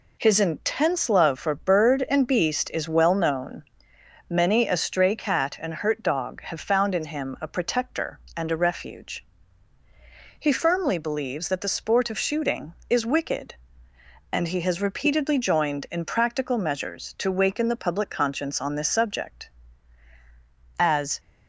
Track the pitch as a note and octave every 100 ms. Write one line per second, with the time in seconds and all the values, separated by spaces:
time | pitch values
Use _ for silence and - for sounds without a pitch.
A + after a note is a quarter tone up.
0 | _ _ A3 G3+ F#3+ D#3+ - - D#4 F4+
1 | - G3 D#3 C3+ D#3+ D3 - F#3+ A#3 C4
2 | - C#4+ B3+ B3+ D#3+ D3+ - D#3+ D#3 D#3+
3 | E3 G3 E3 C3+ B2+ - - _ _ -
4 | - - _ E3+ F3 A3+ A3+ E3+ - -
5 | F#3 G#3+ - E3+ C#3 - E3 D#3+ G#3 -
6 | - C#3 B2 - - E3 - G3 G3+ F3+
7 | D#3 D3+ C3+ C3+ D#3+ - - B3 B3 -
8 | D2+ - - - E3 D#3+ F3 - B2+ G2+
9 | G#2+ - _ _ - _ _ _ _ -
10 | - - - - D4+ B3+ E4 F#4+ E4+ F3
11 | D3+ D3+ C3+ C#3 - F#3 G3 - - A#3
12 | A#3+ G#3+ - D4+ B3+ B2+ D3+ - - A#3+
13 | A3+ D#4 D#4+ - - - - - - _
14 | - - _ F3+ E3+ F3+ F3 F3 G3+ -
15 | D4 D4+ C#4+ C#4+ A3 D#3+ D3 C#3+ - F3
16 | E3 - A#3 B3+ B3+ A#3+ E3+ C#3+ - E2+
17 | - - F#3+ F#3 F#3+ F#3+ A3+ A#3+ F#3 F3
18 | G#3 - C#3+ C#3+ C#3+ - C#3+ D3 D3+ -
19 | A3+ - - - - - - - _ -
20 | - - - - _ _ - - F3 D3+
21 | C#3+ - _ _